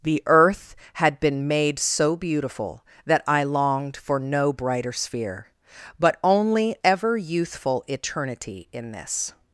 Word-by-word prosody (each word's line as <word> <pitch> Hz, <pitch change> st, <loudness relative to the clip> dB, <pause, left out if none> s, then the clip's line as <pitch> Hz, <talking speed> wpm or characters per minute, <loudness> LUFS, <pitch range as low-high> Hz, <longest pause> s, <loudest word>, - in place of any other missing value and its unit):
The 155 Hz, -2 st, -1 dB
earth 165 Hz, +5 st, +5 dB, 0.2 s
had 155 Hz, -4 st, +2 dB
been 140 Hz, -2 st, 0 dB
made 150 Hz, -1 st, +1 dB
so 155 Hz, +3 st, +2 dB
beautiful, 155 Hz, -6 st, -5 dB, 0.2 s
that -, -, +2 dB
I 145 Hz, 0 st, +3 dB
longed 140 Hz, -1 st, -1 dB
for 140 Hz, -1 st, -2 dB
no 140 Hz, +1 st, 0 dB
brighter 125 Hz, -2 st, -4 dB
sphere, 115 Hz, -4 st, -6 dB, 0.5 s
but 170 Hz, 0 st, +4 dB
only 220 Hz, +4 st, +3 dB
ever 195 Hz, +5 st, +3 dB
youthful 170 Hz, -, -3 dB
eternity 125 Hz, -, -7 dB
in 115 Hz, -2 st, -11 dB
this. 105 Hz, -, -5 dB
145 Hz, 130 wpm, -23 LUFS, 135-165 Hz, 0.5 s, earth